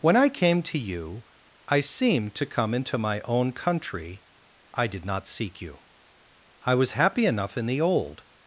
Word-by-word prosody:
When 165 +5 +6
I 275 +4 +7
came 175 -9 +3
to 160 -1 -3
you 90 - -8 0.4
I 145 0 +4
seemed 140 - +1
to 145 - -1
come 115 -4 -1
into 130 +1 -1
my 105 -2 -1
own 125 +1 0
country... 100 - -4 0.5
I 120 - +1
did 100 -5 -9
not 95 -1 -4
seek - - -6
you. - - -13 0.8
I 125 0 +4
was 130 0 +3
happy 215 +5 +3
enough 100 -3 -1
in 115 - -2
the 130 +4 -1
old. 160 - 0
125 Hz, 175 wpm, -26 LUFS, 105-160 Hz, 0.8 s, I